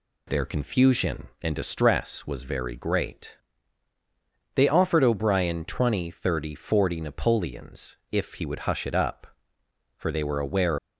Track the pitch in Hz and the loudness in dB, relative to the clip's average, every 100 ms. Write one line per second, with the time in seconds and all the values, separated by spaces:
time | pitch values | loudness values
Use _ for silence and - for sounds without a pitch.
0 | _ _ - 71 65 76 71 - 131 123 | _ _ -4 -2 0 -4 -2 4 4 4
1 | 80 65 69 _ 82 78 73 - 117 78 | 0 -4 -12 _ -4 0 0 4 4 4
2 | - - - 69 65 67 62 60 82 90 | 0 -6 -4 -6 -4 -4 -4 -6 -2 -2
3 | 60 - - - _ _ _ _ _ _ | -2 -8 -16 -16 _ _ _ _ _ _
4 | _ _ _ _ _ - 139 160 185 165 | _ _ _ _ _ 2 4 4 4 4
5 | 131 104 107 95 87 82 80 - 123 101 | 4 4 2 2 2 -2 -6 0 0 0
6 | 85 - 92 82 76 76 - 104 92 85 | -4 -4 -2 0 -2 -8 0 2 2 0
7 | 78 - 117 117 82 58 50 - - - | -6 -2 2 2 0 -8 -10 -6 -6 -8
8 | _ 104 - - 78 73 - 85 - 90 | _ -4 -4 -6 -6 -4 -2 -2 -2 0
9 | 73 - - _ _ _ _ _ _ _ | -2 -4 -20 _ _ _ _ _ _ _
10 | 82 76 73 71 71 95 90 73 _ | -4 -2 -2 -2 -2 0 0 0 _